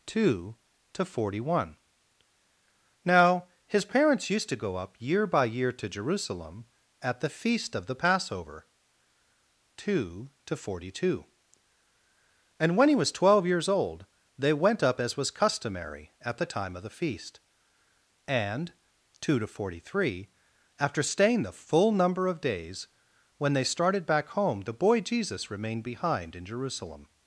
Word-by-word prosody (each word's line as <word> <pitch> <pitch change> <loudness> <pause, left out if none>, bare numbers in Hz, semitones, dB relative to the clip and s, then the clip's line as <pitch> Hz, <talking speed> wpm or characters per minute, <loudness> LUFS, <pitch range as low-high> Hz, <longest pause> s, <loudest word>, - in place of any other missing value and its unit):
Two 115 - 0 0.4
to 190 - -2
forty 115 - -4
one 120 - 0 1.3
Now 180 0 +7 0.2
His 205 -2 +1
parents 265 +2 +4
used 215 +2 0
to - - -1
go 95 - -5
up 95 +1 -8
year 175 - +1
by 155 -9 +4
year 125 +2 -1
to 125 -3 -8
Jerusalem 105 - -5 0.4
at 125 -1 -3
the 155 - -1
Feast 230 +7 -2
of - - -5
the 130 - -5
Passover. 130 - 0 1.1
Two 100 +10 -3 0.2
to 160 - -4
forty 95 - -9
two 180 -1 -1 1.3
And 160 +2 +3
when 275 +6 +8
He 300 - +6
was 250 - +3
twelve 200 +1 +6
years 175 -1 +1
old 100 - 0 0.3
they 140 +3 +3
went 200 +9 +3
up 130 -3 +3
as 120 +3 -2
was 140 -1 0
customary 85 - -2
at 120 0 -5
the 175 - -1
time 95 - -6
of 90 - -12
the - - -11
Feast, - - -6 0.9
and, 130 +6 -2 0.5
two 155 -5 +2
to 105 -3 -4
forty 95 -6 -9
three 100 - -2 0.5
after 145 +1 0
staying 205 - +4
the - - -6
full 190 +9 +3
number 185 -1 +2
of 185 -3 -1
days, 85 -6 -5 0.5
when 145 -1 +2
they 135 -2 +2
started 180 +7 +1
back 150 -2 +2
home 190 - 0
the 115 +4 -7
boy 215 - +4
Jesus 225 0 -3
remained 110 +2 -6
behind 105 -8 -3
in 90 0 -13
Jerusalem. 110 - -8
145 Hz, 150 wpm, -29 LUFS, -, 1.3 s, when